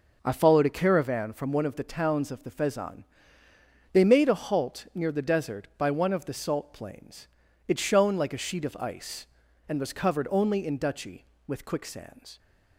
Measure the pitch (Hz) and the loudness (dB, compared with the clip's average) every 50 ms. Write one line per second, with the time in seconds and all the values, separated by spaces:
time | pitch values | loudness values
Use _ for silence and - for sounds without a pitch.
0 | _ _ _ _ _ 131 127 - - 160 160 151 143 139 - - 170 190 190 165 | _ _ _ _ _ -4 -2 4 6 8 8 8 6 2 0 0 2 4 4 4
1 | 135 131 127 113 107 107 110 - 139 131 143 147 156 147 123 - 131 - - 160 | 4 2 -2 -2 -2 -4 -8 -8 -6 -2 -2 -2 -2 -2 -4 -6 -10 -8 -6 -2
2 | 160 160 151 147 143 - 135 - - 127 - - 151 143 127 117 95 87 87 - | -2 0 0 0 -2 -4 -8 -12 -12 -16 -6 -4 -4 -2 -2 -6 -10 -10 -12 -16
3 | - _ _ _ _ _ _ _ _ _ _ _ _ _ _ _ _ _ - 190 | -20 _ _ _ _ _ _ _ _ _ _ _ _ _ _ _ _ _ 4 6
4 | 190 202 247 285 302 262 208 - - - 208 175 131 123 - - - - _ 185 | 8 8 8 6 6 4 2 0 0 -2 0 0 0 -2 -8 -14 -18 -12 _ -4
5 | 165 160 147 147 135 147 165 160 143 - 107 101 - - _ - 147 143 143 151 | -4 -2 -2 -2 0 2 0 0 0 -4 -10 -10 -12 -16 _ -2 -2 0 0 0
6 | 175 190 196 175 - - 135 - - - 147 147 - - - - 113 98 - - | 0 0 0 -2 -4 -8 -10 -6 -4 -2 -2 -2 -4 -10 -16 -14 -14 -14 -14 -16
7 | - - - - - _ _ _ _ _ _ _ _ - 175 - - - 214 196 | -20 -20 -20 -20 -20 _ _ _ _ _ _ _ _ -2 -2 -2 0 4 6 6
8 | 202 208 202 180 147 135 143 127 - - - 180 151 143 - - 123 113 - - | 6 6 2 0 -2 -2 -2 -8 -6 -6 -6 -4 -4 -6 -6 -6 -8 -8 -8 -8
9 | - - - - - _ _ _ _ _ _ _ _ - 156 143 135 - - - | -12 -14 -14 -14 -16 _ _ _ _ _ _ _ _ -6 -4 -4 -4 -6 -6 0
10 | - 190 156 147 135 - 196 196 208 214 208 196 180 160 143 127 160 143 135 - | 0 0 0 0 -2 0 0 0 2 2 0 -2 -2 -4 -4 -2 -2 -4 -4 -6
11 | - 101 87 - _ _ _ _ _ - 165 - - - - 151 - - - - | -12 -14 -16 -16 _ _ _ _ _ -8 -8 -8 -6 -6 -6 -6 -6 -10 -14 -14
12 | 85 - - - _ - - _ _ _ _ _ _ _ _ | -16 -16 -20 -20 _ -20 -20 _ _ _ _ _ _ _ _